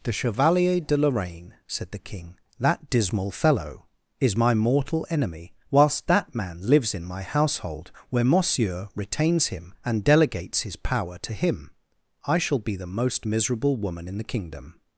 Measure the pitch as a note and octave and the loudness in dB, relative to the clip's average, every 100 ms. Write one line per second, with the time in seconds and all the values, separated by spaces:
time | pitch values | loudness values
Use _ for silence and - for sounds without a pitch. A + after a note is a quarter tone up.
0 | - G#2+ A#2+ A2 D3 F3+ F3+ F3+ D3+ D3 | -4 -2 -2 2 2 4 2 0 0 2
1 | D3 A#2+ F2+ E2+ F2 - - - F#2 G2+ | 2 2 -4 -8 -16 -20 -10 -8 -8 -10
2 | - G2 E2+ - _ _ C3 - - A#2+ | -10 -12 -12 -18 _ _ 0 0 0 2
3 | F#2+ G#2 G2 - D#3 A#2+ D2+ C2+ _ _ | 2 0 -2 2 2 2 -2 -12 _ _
4 | _ _ B2+ G#2 A#2 A2+ A2 C#3 C3+ D#3+ | _ _ 0 2 2 4 4 2 0 -4
5 | - D#3+ G#2+ D#2+ E2+ _ _ C#3 D3 - | -2 -2 -2 -6 -14 _ _ 4 4 2
6 | - C#3 - A#2 F#2 E2+ G2 D3 A#2 F2+ | 0 0 0 -6 -6 -6 4 4 4 -6
7 | F2 F2+ F#2 D3 D3+ - E2+ D#2 - - | -6 -8 -4 0 0 -2 -6 -8 -12 -20
8 | - B2 B2 F3 F3+ - G#2 F2+ - - | -4 0 4 4 2 0 -2 -2 -8 -8
9 | G2 - D#3+ E3+ - F2 E2+ - - A2+ | -6 0 2 2 0 -6 -12 -10 -2 0
10 | G2+ D3+ D3+ F2+ F2 - G2+ - - B2+ | 6 6 4 0 -4 -6 -6 -6 -2 -2
11 | F2 F2 - G#2+ F3+ F2+ C#2 _ _ _ | -4 -8 -10 -2 -2 -2 -8 _ _ _
12 | _ _ - E3+ - C3+ G#2+ F#2+ F2+ G2+ | _ _ -2 0 0 -2 -2 -6 -6 -2
13 | B2+ - A2 A2 A2 A#2 C#3+ B2+ G2+ E2+ | -2 -2 -2 0 0 0 0 0 -2 -4
14 | E2+ G2+ A2 A2+ E2+ D2 D2 - _ | -6 -8 -4 -4 -6 -10 -14 -20 _